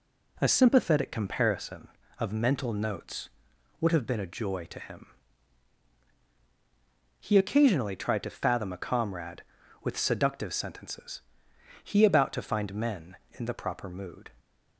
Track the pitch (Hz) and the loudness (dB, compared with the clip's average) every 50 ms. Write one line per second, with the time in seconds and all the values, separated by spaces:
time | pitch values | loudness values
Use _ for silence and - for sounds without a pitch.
0 | _ _ _ _ _ _ _ - 143 131 - - 262 233 - 247 - - 160 143 | _ _ _ _ _ _ _ 0 0 2 4 6 6 6 6 4 4 4 2 2
1 | 135 - - 113 104 92 - - 120 110 98 - - - 90 82 80 - _ _ | 0 -4 -4 -4 -4 -4 0 2 2 2 2 0 -6 -12 -12 -14 -14 -20 _ _
2 | _ _ - - 120 98 104 110 113 123 139 - 135 120 107 104 104 110 101 85 | _ _ -6 -4 -4 -2 0 0 2 2 0 0 -2 -4 -2 -2 -2 -2 -4 -6
3 | - - - - - - _ _ _ _ _ _ _ _ _ _ 165 165 170 151 | -8 -12 -12 -12 -12 -14 _ _ _ _ _ _ _ _ _ _ 0 2 2 2
4 | 117 110 123 110 98 87 - - 110 98 95 90 85 - - 87 - - 92 85 | 0 0 -2 -2 -2 -6 -6 -4 -2 -2 -2 -4 -6 -8 -12 -14 -12 -12 -14 -14
5 | - - - _ _ _ _ _ _ _ _ _ _ _ _ _ _ _ _ _ | -14 -20 -20 _ _ _ _ _ _ _ _ _ _ _ _ _ _ _ _ _
6 | _ _ _ _ _ _ _ _ _ _ _ _ _ _ _ _ _ _ _ _ | _ _ _ _ _ _ _ _ _ _ _ _ _ _ _ _ _ _ _ _
7 | _ _ _ _ - - 208 196 190 - - 285 294 262 190 139 113 101 98 - | _ _ _ _ 0 4 6 6 6 6 4 4 6 6 4 2 0 -2 -4 -4
8 | - - 113 104 - 104 - - - 131 123 120 107 95 92 - - - 127 120 | 0 0 0 0 0 -4 -6 0 2 2 2 2 0 -4 -6 -6 -4 -2 0 0
9 | 113 104 95 87 85 87 85 - - _ _ _ _ - - _ - 120 107 - | 0 -2 -4 -6 -8 -10 -12 -14 -18 _ _ _ _ -20 -20 _ -6 -6 -4 -2
10 | - - 120 104 131 139 - - 107 90 - - - 95 - - - - - - | -2 -2 0 0 0 -2 -2 -4 -8 -6 -6 -6 -6 -8 -10 -12 -14 -14 -14 -14
11 | - - - - _ _ _ _ _ _ _ _ - - - - _ - - 202 | -14 -16 -16 -16 _ _ _ _ _ _ _ _ -20 -20 -20 -20 _ 0 4 6
12 | 214 202 160 147 135 - - 123 - - 117 107 107 92 98 104 113 117 104 82 | 6 6 6 4 4 2 -2 -6 -4 -2 -2 -2 -2 -2 -4 -2 -2 -2 -4 -6
13 | 80 87 90 - _ _ - - 120 117 120 - - 95 87 - - 92 90 92 | -10 -16 -20 -20 _ _ -8 -6 -6 -4 -4 -4 -6 -6 -6 -6 -10 -8 -8 -8
14 | 98 90 - 92 101 - - - _ _ _ _ _ _ _ | -8 -8 -10 -14 -18 -20 -20 -20 _ _ _ _ _ _ _